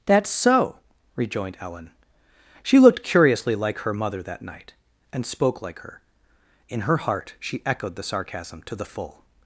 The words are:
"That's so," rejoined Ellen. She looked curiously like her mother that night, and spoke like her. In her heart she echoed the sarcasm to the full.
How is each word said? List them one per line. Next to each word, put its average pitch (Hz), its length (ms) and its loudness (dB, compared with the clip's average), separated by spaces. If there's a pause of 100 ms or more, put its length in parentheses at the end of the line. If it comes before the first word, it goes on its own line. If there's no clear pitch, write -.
"That's 202 240 2
so," 247 480 2 (360)
rejoined 104 440 -6
Ellen. 85 320 -14 (720)
She 269 160 6
looked 254 240 8
curiously 135 500 2
like 107 260 -4
her 107 140 -6
mother 104 300 -6
that 90 180 -14
night, - 320 -18 (400)
and 127 140 -6
spoke - 340 -2
like 87 180 -14
her. - 220 -20 (680)
In 113 120 -6
her 143 160 0
heart - 420 -6
she - 280 -10
echoed 107 280 -6
the 101 140 -10
sarcasm 87 540 -10
to - 120 -10
the 101 100 -8
full. - 380 -14 (220)